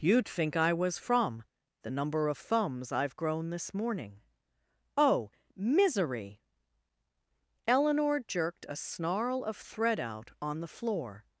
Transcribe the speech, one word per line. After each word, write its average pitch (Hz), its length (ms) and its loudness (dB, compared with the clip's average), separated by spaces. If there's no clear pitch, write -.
"You'd 214 240 4
think 156 280 -2
I 165 180 4
was 175 240 0
from 160 460 0
the 113 80 -6
number 151 360 0
of 147 80 0
thumbs 143 560 -2
I've 135 240 0
grown 160 360 -2
this 170 200 -6
morning. 190 500 -6
Oh, 185 320 4
misery!" 185 880 2
Eleanor 294 520 4
jerked 170 480 -4
a 143 80 -8
snarl 214 680 -4
of 214 120 -4
thread 226 440 -2
out 113 320 -6
on 151 180 -2
the 165 80 -6
floor. 143 580 -6